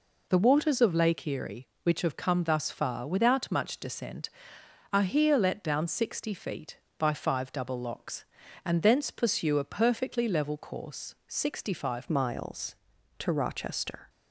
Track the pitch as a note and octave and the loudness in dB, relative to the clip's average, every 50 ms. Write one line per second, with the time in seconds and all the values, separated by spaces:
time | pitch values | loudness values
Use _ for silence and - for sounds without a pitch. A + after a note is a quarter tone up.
0 | _ _ _ _ _ _ F#3+ F3+ F#3+ A#3+ C#4 D4 - D#4 C#4 - B3 G3 E3 E3+ | _ _ _ _ _ _ 2 4 6 6 6 6 4 2 4 4 4 4 4 4
1 | E3 E3 E3+ - - D#3 C#3 C3 C3 - G#2 A#2 C3 _ _ _ _ E3+ E3+ - | 4 4 2 0 -2 -4 -2 -2 -4 -6 -8 -10 -12 _ _ _ _ 0 0 2
2 | - E3 - - - F#3 F3 F3+ E3+ E3 D#3 D3+ - - - - D3 B2+ A#2+ A#2+ | 0 -2 -2 -2 -2 0 2 2 2 2 0 0 0 -4 -2 -2 -2 -2 0 -4
3 | A#2+ C#3+ F3 F#3+ A3+ A#3+ C4 C4 - - E3+ C#3+ B2+ - - - - - - - | -4 -2 0 2 4 4 4 2 -2 -2 -2 -2 -2 -4 -8 -8 -8 -8 -8 -8
4 | C3 A#2 B2 C#3 D3+ - _ - - - - - - - - - _ _ - G3+ | -10 -8 -8 -10 -10 -12 _ -20 -20 -20 -20 -20 -20 -20 -20 -20 _ _ 2 2
5 | G3+ F#3 A#3 D4 D4+ D4+ D4+ B3+ G3 F#3 - G#3 - D#3 D3 D3+ E3 E3+ - - | 2 4 2 2 4 4 4 4 4 2 0 0 -2 0 0 0 0 -2 -2 -2
6 | A#3 A3+ - - - G#3+ G3+ - - - A2 - D#3 - - _ _ _ _ _ | -2 -2 -4 -8 -6 -6 -8 -6 -6 -8 -8 -6 -10 -14 -18 _ _ _ _ _
7 | D#3 D3+ D3 - - D#3+ C#3 B2+ C3 - - C#3+ B2+ B2+ C3 B2 B2 A#2+ A#2 - | 0 0 0 0 -2 -2 0 0 -4 -4 -6 -6 -4 -4 -4 -4 -4 -6 -8 -8
8 | _ - - - - _ _ - - - - - _ E3+ E3+ E3 D#3+ G#3 B3 D4 | _ -14 -14 -14 -14 _ _ -20 -20 -20 -20 -8 _ 0 0 4 6 4 4 4
9 | D4 - _ - - G#3 - - - D3+ D3 C#3+ C#3 _ - - A3+ A#3+ A#3 - | 0 -6 _ -2 -2 -2 0 0 0 2 2 0 0 _ 0 2 2 2 2 0
10 | C4 C4 - A#3+ A#3+ A3+ F#3 D#3 D3 C#3+ D3+ D3 - - - B2 - C#3+ - - | -4 -4 -2 -2 0 2 0 0 0 0 -4 -6 -8 -10 -8 -8 -8 -8 -10 -12
11 | - - - _ _ _ - - - D4 - - - - F#3 - - C3 A#2+ A#2+ | -14 -14 -16 _ _ _ -8 -4 -4 -4 -4 -4 -4 -4 -4 -2 -2 -4 -4 -4
12 | - - D#3 C#3 C3 A#2+ - - - G1+ - - - - - _ _ _ _ _ | -2 0 0 2 2 0 -2 -4 -6 -8 -10 -10 -12 -12 -14 _ _ _ _ _
13 | _ _ _ _ - - D#3 D3 B2+ - - - - - - - - - - - | _ _ _ _ -2 -2 0 0 -2 -2 -4 -6 -8 -6 -6 -6 -8 -8 -10 -14
14 | - - _ _ _ _ | -18 -20 _ _ _ _